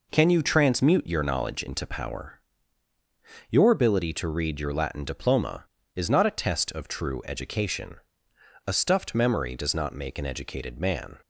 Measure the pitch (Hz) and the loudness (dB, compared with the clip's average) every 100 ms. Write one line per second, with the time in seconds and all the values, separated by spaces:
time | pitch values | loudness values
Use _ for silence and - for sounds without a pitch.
0 | _ - 165 175 147 156 143 120 139 180 | _ 2 4 4 4 4 4 6 4 4
1 | - 82 71 65 57 - - - - - | 2 0 0 0 -2 -6 -6 -6 -6 -6
2 | 58 55 - - _ _ _ _ _ _ | -6 -8 -12 -18 _ _ _ _ _ _
3 | _ _ _ - - 113 220 170 120 98 | _ _ _ -20 2 6 6 6 4 4
4 | 85 80 85 80 80 73 73 71 78 - | 0 -2 -2 0 -2 -2 -2 0 -2 -4
5 | 71 71 - 131 55 50 - _ _ - | -6 -2 2 2 0 -8 -16 _ _ -6
6 | 87 143 214 - 101 82 - 80 - - | 2 2 2 0 -2 -2 -2 -6 -10 -6
7 | 76 65 - 69 67 - 104 - 50 - | -4 -4 -6 -8 -6 -4 -4 -6 -10 -14
8 | _ _ _ _ - - - - - 185 | _ _ _ _ -20 -10 -2 0 2 0
9 | - 117 123 98 64 62 73 85 73 65 | 0 0 2 2 -2 -4 -2 -2 -4 -6
10 | 69 - 71 64 69 71 64 60 92 82 | -8 -4 -6 -6 -8 -8 -8 -4 -2 -2
11 | - - | -6 -18